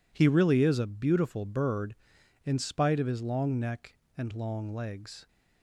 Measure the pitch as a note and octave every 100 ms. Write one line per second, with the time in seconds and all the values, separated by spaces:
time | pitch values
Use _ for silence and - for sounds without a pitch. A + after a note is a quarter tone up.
0 | _ - D3+ D3+ F3+ C3 D3+ B2+ A2 G#2
1 | C3 F3 E3 A2 G2+ A2+ C#3 G#2 G#2 -
2 | _ _ _ _ - C3+ - - D3 D3+
3 | B2+ A#2+ A#2 B2+ C#3 B2+ A#2 A#2 - _
4 | _ - A#2 A2 A2+ A2 G#2+ A2 A2+ G2+
5 | G#2+ - - _ _ _